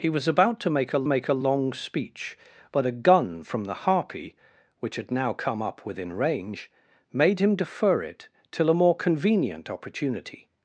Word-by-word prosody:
He 165 - +1
was 155 -3 -2
about 185 +8 +4
to 180 - 0
make 135 -4 0
a 140 -2 +1
make 135 -2 0
a 135 -2 +2
long 135 0 +1
speech, - - -7 0.3
but 140 -2 0
a 125 - +1
gun 120 - +4
from 105 +6 -5
the 100 0 -8
Harpy, 190 -1 -1 0.5
which - - -5
had - - -8
now 130 0 0
come 110 -1 -4
up - - -7
within 95 -4 -8
range, 95 +2 -3 0.4
made 170 +9 +3
him 205 +1 +4
defer 190 +1 +1
it - - -12 0.2
till 165 -1 +1
a 165 +2 +4
more 175 -1 +5
convenient 170 - 0
opportunity. - - -7
140 Hz, 180 wpm, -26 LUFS, 120-180 Hz, 0.5 s, more